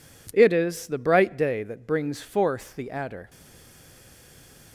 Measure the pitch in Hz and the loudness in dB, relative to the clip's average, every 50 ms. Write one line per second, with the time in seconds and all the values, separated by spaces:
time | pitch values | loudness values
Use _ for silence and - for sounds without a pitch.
0 | - - - - - - - 190 240 208 175 165 170 175 170 - - - 143 131 | -20 -20 -20 -20 -20 -2 6 6 6 6 6 2 0 0 -4 -8 -8 -8 -8 -4
1 | 120 151 165 185 196 190 - 131 151 143 123 107 107 104 117 - 123 151 156 160 | 0 4 4 4 4 2 0 -2 -2 -2 -2 -4 -6 -8 -12 -14 -4 -2 -2 -2
2 | 147 147 143 - - - - 208 196 160 131 120 - - - - 127 - - 143 | -2 -4 -6 -8 -12 -6 -2 0 0 0 0 -4 -10 -14 -12 -12 -12 -10 -8 -8
3 | 139 123 110 90 90 - - - - - - - - - - - - - - - | -8 -8 -10 -14 -16 -18 -20 -20 -20 -20 -20 -20 -20 -20 -20 -20 -20 -20 -20 -20
4 | - - - - - - - - - - - - - - | -20 -20 -20 -20 -20 -20 -20 -20 -20 -20 -20 -20 -20 -20